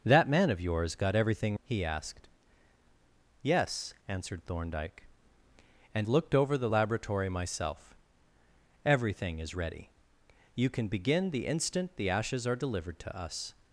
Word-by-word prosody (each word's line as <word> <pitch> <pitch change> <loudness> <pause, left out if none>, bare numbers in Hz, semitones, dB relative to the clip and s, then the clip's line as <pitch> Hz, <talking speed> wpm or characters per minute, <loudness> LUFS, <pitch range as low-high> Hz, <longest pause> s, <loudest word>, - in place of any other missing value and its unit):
"That 145 +7 +9
man 170 +7 +5
of 105 -9 +1
yours 85 -2 -1
got 95 +1 +1
everything?" 110 -1 +2
he 105 -6 -2
asked. 80 -1 -5 1.1
"Yes," - - +1 0.2
answered 95 -2 -6
Thorndyke; 85 -5 -6 0.8
"and 110 0 -1
looked 155 +5 +3
over 140 +1 +5
the 120 -4 -1
laboratory 110 -3 +1
myself. 90 -1 -5 0.9
Everything 100 - +2
is 80 0 -7
ready. 85 -3 -6 0.6
You 125 +2 +3
can 120 -4 -2
begin 150 - +1
the 120 - -2
instant 180 +4 -1
the 100 -3 0
ashes 115 +5 0
are 120 - +2
delivered 95 - -4
to - - -10
us." - - -6
110 Hz, 135 wpm, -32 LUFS, 90-135 Hz, 1.1 s, That